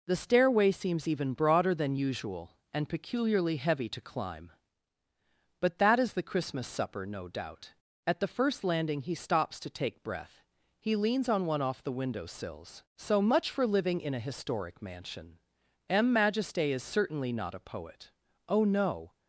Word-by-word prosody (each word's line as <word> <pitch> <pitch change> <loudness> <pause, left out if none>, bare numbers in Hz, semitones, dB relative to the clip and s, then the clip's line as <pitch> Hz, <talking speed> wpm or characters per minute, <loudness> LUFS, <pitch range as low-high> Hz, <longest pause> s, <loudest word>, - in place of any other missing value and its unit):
The 180 - +2
stairway 240 -1 +6
seems 170 -5 -3
even 145 -4 -1
broader 165 +6 +4
than 145 -4 -1
usual, 105 -10 -4 0.2
and 150 0 -2
peculiarly 175 -1 0
heavy 140 -7 0
to - - -7
climb. 85 -2 -9 1.1
But 180 -1 0
that 215 +4 +7
is 250 -5 +1
the 180 - -1
Christmas 155 -9 -4
supper, 100 -2 -5
no 100 -3 -9
doubt. - - -10 0.3
At 175 - +1
the 200 - +2
first 255 0 0
landing 160 -5 0
he 175 - -4
stops 160 - 0
to - - -8
take - - -5
breath; - - -9 0.4
he 220 0 0
leans 240 +5 +1
on 200 -6 +2
one 155 -2 0
off 130 -1 -3
the 140 - -4
window 130 -3 -4
sills. - - -12
So 210 -1 +1
much 255 +11 +4
for 265 -2 +1
living 185 -5 +1
in 145 -4 -4
a 120 -3 -5
historic 110 -9 -6
mansion! 90 -3 -11 0.5
M. 220 +6 +4
Majesté 210 -7 +2
is 130 -2 -2
certainly 150 -11 -1
not 110 -3 -5
a - - -10
poet, - - -13 0.4
oh, 210 +3 +4
no! 195 - 0
165 Hz, 170 wpm, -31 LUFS, 130-205 Hz, 1.1 s, that